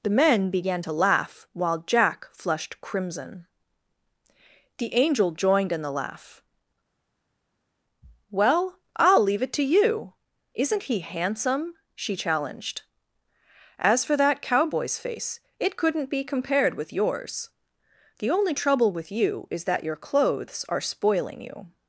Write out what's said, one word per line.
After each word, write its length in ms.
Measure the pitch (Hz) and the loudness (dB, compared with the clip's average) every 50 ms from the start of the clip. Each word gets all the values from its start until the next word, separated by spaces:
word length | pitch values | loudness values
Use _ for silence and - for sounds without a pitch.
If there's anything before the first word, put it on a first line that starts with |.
| - | 0
The 60 | 202 | 2
men 400 | 202 233 311 320 247 202 190 185 | 2 4 4 4 4 4 2 0
began 320 | 175 180 175 190 180 175 | 0 0 0 0 -2 -2
to 120 | 170 - | -4 -4
laugh 540 | 156 156 180 202 180 139 - - - - - _ | 0 2 4 4 4 2 2 -4 -12 -20 -20 _
while 260 | _ 170 175 170 165 165 | _ -2 0 0 0 -2
Jack 500 | 165 - 233 240 240 233 - - - - | 0 2 4 4 4 4 2 -4 -16 -20
flushed 480 | _ - - 185 160 - - - - _ | _ -8 -2 -2 -2 -2 -4 -12 -14 _
crimson. 680 | - - - 190 185 180 165 165 131 - - 180 170 _ _ _ _ _ _ _ _ _ _ _ _ _ _ _ _ _ _ _ _ _ _ _ _ _ _ | -10 -6 -4 -4 -4 -4 -6 -8 -10 -12 -14 -16 -18 _ _ _ _ _ _ _ _ _ _ _ _ _ _ _ _ _ _ _ _ _ _ _ _ _ _
The 180 | - 233 226 - | -8 -8 -2 2
Angel 380 | 240 269 330 302 233 196 175 | 2 2 2 4 2 2 0
joined 400 | 160 - 190 190 196 196 196 185 | 2 0 2 4 4 4 2 0
in 80 | 175 160 | -4 -4
the 100 | 151 143 | -4 -4
laugh. 500 | 139 143 127 - - - - - - - _ _ _ _ _ _ _ _ _ _ _ _ _ _ _ _ _ _ _ _ _ _ _ _ _ _ _ _ _ _ _ _ - - - _ _ _ | -4 -4 -4 -6 -10 -14 -20 -20 -20 -20 _ _ _ _ _ _ _ _ _ _ _ _ _ _ _ _ _ _ _ _ _ _ _ _ _ _ _ _ _ _ _ _ -20 -20 -20 _ _ _
"Well, 480 | 208 196 202 233 302 349 370 370 - _ _ _ _ | 0 4 4 4 4 4 0 -2 -8 _ _ _ _
I'll 240 | - 269 349 392 330 | 4 6 6 6 6
leave 220 | 208 196 202 196 247 | 6 4 2 0 -2
it 100 | 262 - | -2 0
to 100 | - 285 | -2 0
you! 520 | 269 311 403 381 196 - - 160 190 _ _ _ _ _ _ _ _ _ | 4 4 4 4 4 2 -2 -6 -10 _ _ _ _ _ _ _ _ _
Isn't 280 | - 269 - 427 403 - | -2 0 0 0 -2 -2
he 180 | - 247 190 | -2 -2 -2
handsome?" 760 | 165 - 180 175 170 196 220 214 - 269 269 285 320 339 339 _ _ _ _ | -2 -6 -6 -4 -2 -2 -2 0 0 0 0 0 -4 -6 -10 _ _ _ _
she 200 | - - - 196 | -10 -6 -6 -6
challenged. 680 | - - 165 160 151 147 131 - - 98 - - - _ _ _ _ _ _ _ _ _ _ _ _ _ _ _ - - - _ | -4 -2 0 0 0 -2 -6 -8 -10 -10 -10 -10 -12 _ _ _ _ _ _ _ _ _ _ _ _ _ _ _ -20 -20 -20 _
"As 280 | - - 190 226 254 - | 0 2 2 2 2 2
for 100 | - 302 | 0 0
that 260 | 269 277 285 269 - | 2 2 0 0 -2
cowboy's 560 | - - 254 254 320 320 - 156 139 127 - | -4 0 0 0 0 0 -2 -4 -4 -4 -6
face, 440 | - - - - 190 - - - - _ _ _ _ | -6 -6 -8 -6 -6 -6 -8 -8 -10 _ _ _ _
it 160 | - - - | -4 -4 -2
couldn't 340 | - - 320 311 320 277 269 | 0 -2 0 0 0 -4 -2
be 140 | 277 269 269 | -4 -4 -4
compared 520 | 269 285 254 254 - 269 285 247 180 - | -2 -4 -4 -2 0 0 2 2 2 0
with 180 | - 151 - - | -2 -8 -6 -2
yours. 560 | 175 214 180 131 - - - - - - - _ _ _ _ _ _ _ _ _ _ _ _ _ _ | -2 -2 -2 -2 -4 -8 -8 -8 -8 -10 -10 _ _ _ _ _ _ _ _ _ _ _ _ _ _
The 100 | 208 226 | -2 -2
only 240 | 330 392 415 370 294 | 0 0 0 0 -2
trouble 400 | - - 285 277 254 240 208 175 | -2 0 0 2 4 4 2 2
with 180 | 170 160 - | -2 -8 -6
you 360 | 196 226 220 160 - 117 - _ | 0 0 0 0 0 -4 -6 _
is 140 | - 170 - | -8 -4 -2
that 180 | - 175 - - | -2 -2 -2 -2
your 140 | 156 156 | -6 -6
clothes 680 | - - - - 285 277 190 143 131 123 - - - - - | -8 -8 0 2 2 2 2 0 -2 -6 -8 -10 -10 -6 -4
are 120 | 180 143 | -4 -4
spoiling 600 | - - - _ - 208 208 180 147 95 - - | -4 -6 -6 _ 0 2 2 2 -2 -4 -8 -12
you. 320 | - - - - 202 170 _ _ _ | -14 -14 -14 -16 -16 -18 _ _ _